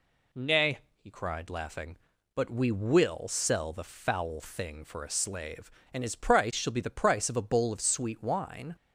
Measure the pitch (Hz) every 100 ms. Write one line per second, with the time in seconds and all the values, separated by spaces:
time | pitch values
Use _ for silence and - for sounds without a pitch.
0 | _ _ _ 131 135 156 151 131 _ _
1 | 104 - 92 80 85 87 80 - 78 82
2 | _ _ _ - 131 120 127 98 107 165
3 | 123 82 92 - - 107 80 82 85 -
4 | - 95 85 78 - - 87 76 76 80
5 | 73 - - 95 78 78 - - _ 131
6 | 120 - - 240 117 - - 120 113 -
7 | 214 113 - 120 107 120 117 104 - -
8 | 120 113 107 180 - - 147 170 _